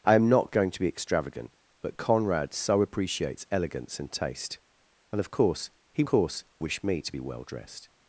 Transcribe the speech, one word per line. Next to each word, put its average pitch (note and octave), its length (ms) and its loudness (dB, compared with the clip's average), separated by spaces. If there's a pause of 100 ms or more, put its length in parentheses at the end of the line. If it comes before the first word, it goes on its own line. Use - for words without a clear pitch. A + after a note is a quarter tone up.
I A2 120 8
am A2+ 120 6
not B2 240 4
going G2 200 2
to - 80 -14
be F#2+ 80 2
extravagant, C2+ 640 -4 (300)
but - 140 -6
Conrad G2 580 0
so G2+ 260 2
appreciates F#2+ 680 -4
elegance D2 480 -4
and C#2+ 120 -10
taste; - 460 -6 (540)
and G#2 80 -2
of G2 100 -4
course - 400 0 (240)
he D3+ 100 0
course G#2 400 2 (140)
wish - 240 -6
me F#2+ 200 -2
to - 120 -10
be C#2 80 -8
well B1+ 240 -10
dressed." - 460 -14 (200)